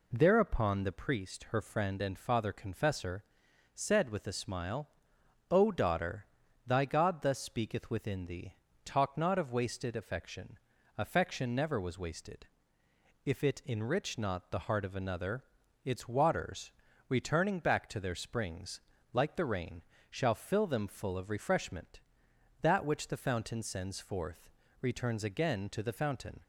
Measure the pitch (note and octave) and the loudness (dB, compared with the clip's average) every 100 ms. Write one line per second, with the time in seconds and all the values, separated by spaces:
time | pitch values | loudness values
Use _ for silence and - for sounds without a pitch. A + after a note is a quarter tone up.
0 | _ A#2 D#3+ A3+ G3+ - G#2+ G2 F#2+ - | _ 6 8 8 4 2 2 2 -2 -2
1 | - A#2+ F#2+ - - A2+ - A2+ G2+ G2 | -2 -2 -2 -12 -2 -4 -2 -2 0 0
2 | G2+ F#2+ - A#2+ G#2 - G2 F#2 D3+ - | -2 -2 2 2 2 -4 -8 0 0 0
3 | F#2+ F#2+ - _ _ _ _ - - G#3 | -4 -6 -10 _ _ _ _ -10 2 2
4 | C#3 G#2 - - - F#2 F2 B2 D3 _ | 2 -4 -4 -6 -4 -4 -2 -4 -8 _
5 | _ _ _ _ _ F3+ G#3+ E3+ G2 E2+ | _ _ _ _ _ 6 6 4 2 2
6 | E2+ G2+ - _ _ _ B2 B2+ C#3 D3+ | 0 -4 -12 _ _ _ 0 2 4 4
7 | F3 D#3+ C#3+ C3+ - - A2 A#2+ - A2 | 4 4 0 0 -4 -4 -2 -4 -2 -4
8 | - F#2+ F2+ F2 - - _ _ - C#3 | -2 -4 -4 -8 -10 -16 _ _ -2 2
9 | C#3 - E3+ F#3+ C#3 A#2+ A#2+ - B2 A2+ | 2 2 2 2 0 0 0 -2 -4 -4
10 | - E2+ - - G2 A2 _ _ _ - | -4 -6 -6 -14 -14 -18 _ _ _ -6
11 | G#2 F3 F3+ - B2 A#2+ D#3 B2+ F2+ F2 | 0 2 2 -2 -2 0 0 -2 -2 -4
12 | E2+ D#2 - - - _ _ _ _ _ | -6 -6 -12 -16 -20 _ _ _ _ _
13 | _ _ - C3 C#3+ - C#3 G#2+ A2+ F3 | _ _ -4 0 0 0 -4 -2 0 -2
14 | - - G#2 F#2 _ G2+ - G#2 G2 F#2+ | -2 -2 -2 -2 _ -6 0 0 0 -4
15 | F#2+ F2+ F2+ B2 _ _ _ _ C3+ B2 | -2 -2 -2 -4 _ _ _ _ -6 -6
16 | - A#2+ D#3+ F#2+ - - - _ _ _ | -2 4 4 4 -4 -10 -14 _ _ _
17 | _ B2+ - D#3 G3 F#3 D3 A2 - G#2+ | _ 0 4 2 2 0 2 2 0 -6
18 | F#2 F2 - B2 F#2+ E2 F#2 - _ _ | -4 -4 -4 -2 -2 -6 -12 -14 _ _
19 | _ A#2+ D3+ - D3+ G2 E2+ E2+ - _ | _ 0 0 0 0 -2 -4 -12 -18 _
20 | _ - B2+ A2+ - G3+ G#3 A#2+ G#2 - | _ 0 0 0 0 0 2 0 -2 -4
21 | G#2 F#2 F#2+ G#2+ - F#3 - F2+ - - | -4 -4 -4 -6 0 0 0 -10 -12 -20
22 | _ _ _ _ _ _ D#3 F#3+ D3 D3+ | _ _ _ _ _ _ 2 4 2 -2
23 | - D#3 - A#2 - A2+ A2 G2 F#2 F#2 | -2 -4 0 -2 -2 -6 -4 -4 -4 -6
24 | - G2 E2 - - _ _ _ B2+ - | -6 -4 -4 -8 -20 _ _ _ -4 -2
25 | B2 A2+ G#2+ F#2+ E3 G#2 G2+ - A2 - | -2 -2 -2 0 0 0 -2 -4 -6 -2
26 | D3+ C3 - - | -4 -4 -8 -12